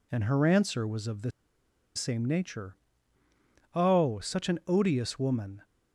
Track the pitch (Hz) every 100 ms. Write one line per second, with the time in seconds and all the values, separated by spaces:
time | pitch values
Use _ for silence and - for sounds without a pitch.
0 | _ 120 107 139 151 190 202 123 110 110
1 | 107 107 113 - _ _ _ _ _ -
2 | - 117 120 165 180 113 95 - _ _
3 | _ _ _ _ _ _ _ 170 185 185
4 | 147 104 - 185 - 170 - 180 196 131
5 | 117 - 131 123 98 101 _ _ _